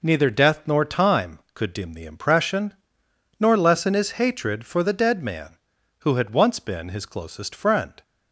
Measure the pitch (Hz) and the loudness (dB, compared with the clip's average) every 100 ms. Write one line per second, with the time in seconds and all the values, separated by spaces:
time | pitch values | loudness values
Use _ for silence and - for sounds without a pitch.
0 | 160 156 139 110 147 156 - 151 147 - | 2 2 2 4 4 4 -2 0 0 0
1 | 196 156 90 78 _ - 104 95 87 82 | 2 2 -2 -14 _ -8 -6 -6 -8 -10
2 | 80 78 - 165 - 190 208 _ _ _ | -14 -6 2 2 2 -4 -6 _ _ _
3 | _ _ _ _ 220 220 165 175 196 202 | _ _ _ _ 2 4 4 4 0 -2
4 | 202 - 247 247 110 107 - 175 175 190 | -2 -2 -2 -2 -6 -6 -4 -2 -2 0
5 | 233 220 123 82 73 _ _ _ _ _ | 0 0 -6 -8 -12 _ _ _ _ _
6 | 151 123 107 120 233 - - 87 87 101 | -2 0 0 2 2 2 -8 -8 -6 -10
7 | - 101 82 - 104 - 208 208 - - | -8 -12 -12 -12 -14 -4 -2 0 -4 -16
8 | _ _ _ | _ _ _